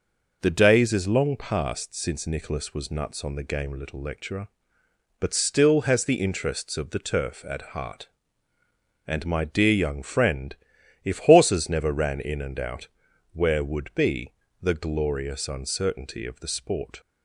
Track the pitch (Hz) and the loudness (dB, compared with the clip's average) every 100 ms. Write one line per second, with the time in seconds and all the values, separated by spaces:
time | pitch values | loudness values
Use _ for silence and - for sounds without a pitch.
0 | _ _ _ _ 92 85 104 113 120 104 | _ _ _ _ 0 6 8 8 6 0
1 | 92 120 143 139 - 101 69 60 - - | 2 2 2 -4 -4 -2 -2 -6 -10 -8
2 | - 76 - 78 - 73 - 76 71 76 | -6 -6 -4 -6 -4 -6 -6 -10 -6 -6
3 | 71 - 76 71 71 73 71 69 69 71 | -6 -8 -8 -8 -6 -6 -6 -8 -10 -10
4 | 71 67 - 95 101 _ _ _ _ _ | -10 -10 -10 -10 -10 _ _ _ _ _
5 | _ _ 92 - - 139 147 151 131 127 | _ _ -4 -2 0 4 6 6 2 0
6 | - 131 95 90 80 - - - 76 95 | 0 0 -2 -2 -4 -6 -8 -8 -6 -6
7 | - 90 64 - - 67 - - 60 - | -2 -2 -2 -8 -10 -10 -8 -10 -10 -12
8 | - _ _ _ _ _ _ _ _ _ | -20 _ _ _ _ _ _ _ _ _
9 | - 78 85 82 78 - 107 107 78 71 | -4 -4 0 -2 0 2 4 4 0 -4
10 | - - 117 69 67 - _ _ _ _ | -4 2 2 0 -8 -14 _ _ _ _
11 | 98 90 - 165 - 90 - 80 76 71 | -6 0 10 10 10 0 0 0 0 0
12 | 73 67 71 73 67 67 62 62 - _ | -2 -2 -6 -6 -6 -6 -8 -10 -16 _
13 | _ _ _ 80 85 76 71 76 71 - | _ _ _ 0 2 2 0 -4 -4 0
14 | 135 65 62 _ _ _ 90 82 82 78 | 0 0 -8 _ _ _ -2 -2 -2 -2
15 | 76 69 69 69 - 67 67 - 95 - | -2 -2 -6 -8 -8 -8 -8 -4 -4 -4
16 | 67 - 60 - - - - 87 - - | -12 -10 -12 -10 -10 -10 -6 -6 -6 -14
17 | _ _ | _ _